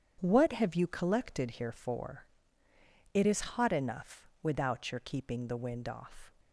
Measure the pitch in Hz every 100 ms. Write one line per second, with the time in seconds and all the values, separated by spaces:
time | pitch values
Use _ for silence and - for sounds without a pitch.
0 | _ - 180 226 320 220 214 165 175 -
1 | 175 220 - - 123 - 120 - - 120
2 | - - - _ _ _ _ _ - _
3 | _ 196 202 202 - - 240 160 127 127
4 | - - - _ 156 151 135 113 - 123
5 | - 135 - 120 120 120 123 120 117 117
6 | 120 - - _ _